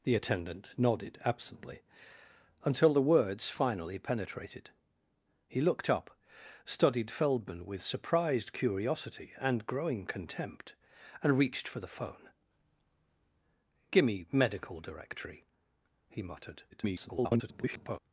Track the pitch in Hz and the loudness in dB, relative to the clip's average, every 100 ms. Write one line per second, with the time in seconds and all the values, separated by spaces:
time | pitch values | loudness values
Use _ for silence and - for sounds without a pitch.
0 | - 113 - 101 87 87 - - 123 110 | 2 0 2 0 0 -10 -10 0 2 2
1 | 107 - 123 - - - - - _ - | -4 -4 -4 -4 -10 -14 -14 -16 _ -20
2 | - - - - _ _ 147 127 160 143 | -20 -20 -20 -20 _ _ -2 6 6 6
3 | 135 165 101 101 - - 131 104 82 95 | 6 4 4 -2 -6 0 0 0 -4 -8
4 | - 120 92 - - - - _ _ _ | -4 -2 -2 -8 -12 -14 -18 _ _ _
5 | _ _ _ _ _ 127 160 - - 104 | _ _ _ _ _ 0 2 2 2 0
6 | - _ _ - - - - - 156 123 | 0 _ _ -20 -20 -18 -10 6 6 6
7 | 110 - 147 127 101 87 90 98 - - | -4 0 2 2 -2 -10 -6 -6 -4 -6
8 | - 170 170 127 - - 123 95 113 156 | 2 2 4 0 -2 -2 0 0 -2 -2
9 | - - - - 135 120 - 127 165 113 | -6 -14 -18 -4 0 0 -2 -4 -2 -4
10 | 90 104 87 - 104 - - - _ - | -6 -8 -8 -8 -8 -10 -18 -20 _ -20
11 | - - 151 135 135 - - 117 - - | -20 -2 2 4 2 0 -8 -10 -12 -8
12 | 101 - - _ _ _ _ _ _ _ | -10 -10 -20 _ _ _ _ _ _ _
13 | _ _ _ _ _ _ _ _ _ 196 | _ _ _ _ _ _ _ _ _ 4
14 | 131 98 85 135 120 101 - 82 80 80 | 4 0 0 2 4 2 -8 -10 -10 -12
15 | - - - - _ _ _ _ _ _ | -12 -12 -12 -14 _ _ _ _ _ _
16 | _ - 90 78 - - - - 104 92 | _ -10 -8 -10 -14 -18 -20 -4 -2 -2
17 | - 95 120 117 - - 120 - - 92 | -4 -2 2 2 0 -6 -6 -6 -8 -8
18 | _ | _